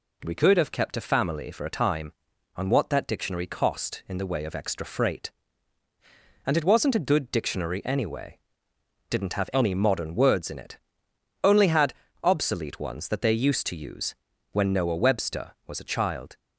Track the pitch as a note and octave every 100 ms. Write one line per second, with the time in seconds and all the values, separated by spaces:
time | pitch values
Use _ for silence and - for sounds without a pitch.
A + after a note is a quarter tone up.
0 | _ _ D#2+ F2 E3+ F#3+ D3+ - - A#2
1 | - C3 F#2+ D#2 B1+ - D2+ - A2+ D#2+
2 | D#2 _ _ _ _ - F#2+ B2 - C#3+
3 | - G#2+ - F2+ F2+ - B2 - - -
4 | - F#2 F#2+ E2 D#2 D#2 - - E2 -
5 | A2 D2+ - _ _ _ _ _ _ _
6 | _ _ _ _ - D3+ D#3 A3 C#4+ A3+
7 | C3+ D3 C3 A#2 - F#2+ E2+ F#2 - C#3
8 | F#2 C2 G1+ - _ _ _ _ _ _
9 | _ A2+ F#2 - F#2+ C3+ A2+ F#2 G#2 F2+
10 | E2 F2 C3+ G2 - C#2+ G1+ - _ _
11 | _ _ _ _ G3 G#3 F#3+ D#3+ C#3+ -
12 | _ _ F3 F#3+ - F#2 D2+ - C2+ B1+
13 | - G#2+ A2+ A2+ C3+ C#3 - E2 C#2 G1+
14 | - - _ _ _ G2+ G2 F#2+ E2+ E2+
15 | B2 B2+ - C2+ - _ - D2+ - -
16 | G2+ D2 B1+ - _